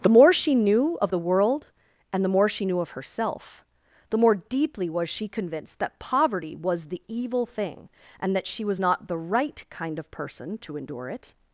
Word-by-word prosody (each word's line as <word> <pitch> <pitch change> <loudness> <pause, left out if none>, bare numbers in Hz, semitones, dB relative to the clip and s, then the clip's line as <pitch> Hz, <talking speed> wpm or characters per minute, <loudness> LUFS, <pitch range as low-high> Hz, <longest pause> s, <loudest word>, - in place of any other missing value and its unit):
The - - +5
more 255 +10 +11
she 305 -5 +4
knew 235 +8 +4
of 200 - +1
the 185 - 0
world 200 - +2 0.5
and 190 0 +1
the 190 - +2
more 195 +2 +5
she 210 - -1
knew 180 -2 0
of 170 -3 -3
herself 180 - -5 0.5
the 220 - 0
more 225 -1 +7
deeply 235 - -2
was 170 0 -2
she 215 - -2
convinced 180 -7 -5
that - - -4
poverty 255 - 0
was 170 -2 -3
the 180 +3 -8
evil 245 +2 -2
thing, 210 -8 -7 0.3
and 190 0 0
that 190 - -1
she 225 - -3
was 200 -2 -2
not 185 +2 +1
the 175 -3 -3
right 230 - -2
kind 160 -1 -7
of 160 0 -11
person 165 +6 -7
to 155 -10 -10
endure 130 -4 -9
it. - - -11
195 Hz, 205 wpm, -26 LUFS, 170-230 Hz, 0.5 s, more